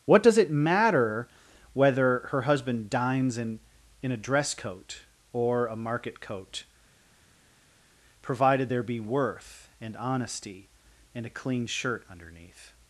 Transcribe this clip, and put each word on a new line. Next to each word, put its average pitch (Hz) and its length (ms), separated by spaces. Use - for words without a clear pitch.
What 202 180
does 226 160
it 170 100
matter 151 800
whether 127 580
her 135 120
husband 123 460
dines 127 480
in 113 220
in 127 100
a 123 60
dress 135 380
coat, - 420
or 120 360
a 110 80
market 113 440
coat, - 440
provided 131 480
there 123 140
be 117 180
worth, 110 680
and 113 160
honesty, 113 760
and 117 140
a - 40
clean 123 360
shirt 117 420
underneath?" 85 680